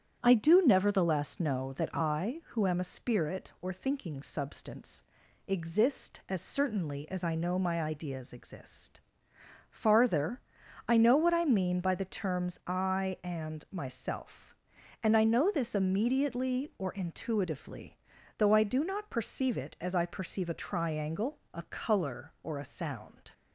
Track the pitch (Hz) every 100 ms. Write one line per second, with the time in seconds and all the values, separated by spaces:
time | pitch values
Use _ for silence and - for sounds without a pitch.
0 | _ _ 240 233 294 349 339 190 202 196
1 | 170 151 147 - 160 131 131 135 165 147
2 | 156 151 196 311 - 233 190 175 180 -
3 | - 214 151 180 - _ 185 185 269 277
4 | 165 139 - - 143 - - - - -
5 | _ _ _ _ - 190 165 170 254 -
6 | - - - 180 - - 285 214 156 143
7 | 151 185 170 160 175 185 180 170 156 151
8 | 147 131 127 123 - 95 - - - -
9 | _ _ _ _ - - _ - 220 214
10 | 247 165 156 254 _ _ - - - 226
11 | 226 277 339 339 330 208 180 180 185 180
12 | 190 - 196 180 180 - - 185 190 190
13 | 190 185 180 170 156 156 - 185 135 -
14 | - 117 - - - _ _ - - -
15 | 214 220 220 233 349 339 233 196 190 190
16 | 233 262 285 247 262 254 294 _ 190 202
17 | 175 - - 220 170 139 - 120 - _
18 | _ - - - 208 214 208 254 330 392
19 | 415 240 - - 262 170 135 - 185 175
20 | 175 - 180 - 170 165 - 180 165 151
21 | 151 160 247 - _ - - - - 208
22 | 147 120 143 _ - 143 143 - 160 117
23 | - - - - _